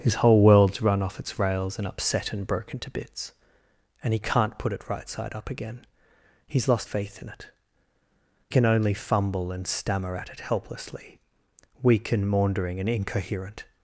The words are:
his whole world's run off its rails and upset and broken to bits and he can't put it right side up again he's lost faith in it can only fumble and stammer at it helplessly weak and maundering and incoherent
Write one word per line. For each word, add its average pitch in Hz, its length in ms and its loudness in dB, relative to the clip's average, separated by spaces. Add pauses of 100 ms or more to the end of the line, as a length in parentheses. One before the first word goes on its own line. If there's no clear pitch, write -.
his 113 140 2
whole 113 260 6
world's 101 400 8
run 101 220 2
off 95 160 -6
its - 180 -10
rails 95 400 -2
and 101 80 -4
upset - 480 -4
and 101 140 -6
broken 101 320 -4
to - 100 -10
bits - 440 -12 (720)
and 113 100 0
he 110 60 0
can't 107 380 0
put 107 160 -4
it - 160 -12
right - 180 -6
side 107 280 -8
up 107 160 -10
again 120 340 -10 (640)
he's 120 200 -2
lost 123 220 2
faith - 400 -8
in 113 60 -12
it - 220 -16 (1000)
can 123 160 4
only 110 280 4
fumble 95 580 -2
and 92 160 -6
stammer 95 480 -4
at 101 140 -10
it - 100 -18
helplessly - 800 -8 (600)
weak 120 320 2
and 101 120 0
maundering 98 540 0
and 95 80 -2
incoherent 101 760 -4 (180)